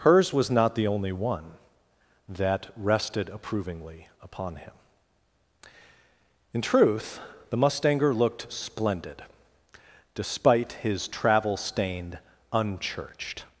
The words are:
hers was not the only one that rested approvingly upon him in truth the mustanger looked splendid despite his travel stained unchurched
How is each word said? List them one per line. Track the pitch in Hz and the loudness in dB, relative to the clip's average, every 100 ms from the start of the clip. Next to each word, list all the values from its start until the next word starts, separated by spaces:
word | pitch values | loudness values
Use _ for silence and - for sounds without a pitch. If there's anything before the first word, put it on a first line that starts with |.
hers | - 185 180 | 8 6 6
was | 139 123 | 0 2
not | 120 113 | 4 4
the | 113 107 | 2 -2
only | 104 95 | -2 -4
one | 92 113 87 80 - _ _ _ _ _ _ - | -4 -4 -6 -8 -20 _ _ _ _ _ _ -16
that | 92 95 98 - | -2 0 0 -4
rested | - 101 107 - 110 92 | -6 0 2 0 -6 -6
approvingly | 104 - 107 90 82 82 82 - _ | -10 -6 -6 -4 -10 -12 -18 -20 _
upon | - - 92 | -16 -10 -10
him | 80 - - _ _ _ _ _ _ _ _ - - - _ _ _ _ _ _ | -10 -16 -20 _ _ _ _ _ _ _ _ -20 -20 -20 _ _ _ _ _ _
in | 117 | -6
truth | - 262 160 107 - - - - - | 2 6 6 4 -6 -14 -18 -20 -4
the | 120 | 2
mustanger | 139 - 151 143 143 | 2 2 0 2 2
looked | 113 117 - - | 2 0 0 -12
splendid | - - - 110 90 80 69 - _ _ _ _ - - - _ | -12 -12 -4 -2 -2 -8 -16 -20 _ _ _ _ -20 -20 -20 _
despite | - 101 - 139 120 117 | -8 -8 4 4 4 0
his | - 113 98 - | -6 -4 -4 -6
travel | - 117 107 107 | -2 4 4 2
stained | 98 - - 92 90 90 90 _ _ _ | -4 -4 -2 -2 -4 -10 -12 _ _ _
unchurched | 113 107 92 - - 71 - - - - _ | -2 -2 -4 -8 -10 -12 -12 -12 -12 -16 _